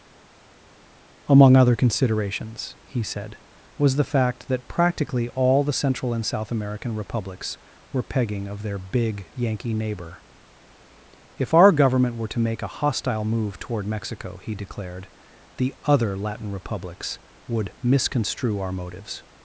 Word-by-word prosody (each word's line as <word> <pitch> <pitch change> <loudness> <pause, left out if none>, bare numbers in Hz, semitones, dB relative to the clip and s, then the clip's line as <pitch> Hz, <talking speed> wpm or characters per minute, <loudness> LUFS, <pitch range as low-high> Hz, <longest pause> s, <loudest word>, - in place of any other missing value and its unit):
Among 135 -2 +10
other 125 -2 +7
considerations, 110 -3 -1
he 125 -3 -4
said, 105 0 -7 0.4
was 140 -2 +4
the 150 - +3
fact 130 -4 0
that 130 -2 -3
practically 150 -8 0
all 130 +3 +3
the 145 0 -1
Central 130 -3 0
and 115 -1 -3
South 110 +2 -3
American 105 +1 -4
republics 105 -3 -6 0.3
were 130 -2 -1
pegging 105 -6 -2
of 100 +1 -9
their 100 -2 -4
big 100 +1 -2
Yankee 115 -1 -3
neighbor. 105 -6 -5 1.2
"If - - -3
our 180 +5 +10
government 130 -4 +3
were 115 -1 -4
to 120 - -4
make 115 -1 -1
a - - -7
hostile 130 -6 -1
move 110 -3 -2
toward 105 -4 -5
Mexico," 105 -2 -6
he 110 - -5
declared, 95 -2 -10 0.5
"the 130 +1 -1
other 120 -9 +3
Latin 105 +1 -6
republics 95 - -7 0.3
would 110 -4 -3
misconstrue 120 -4 +1
our 95 -1 -4
motives. 90 +2 -8
115 Hz, 140 wpm, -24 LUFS, 105-130 Hz, 1.2 s, Among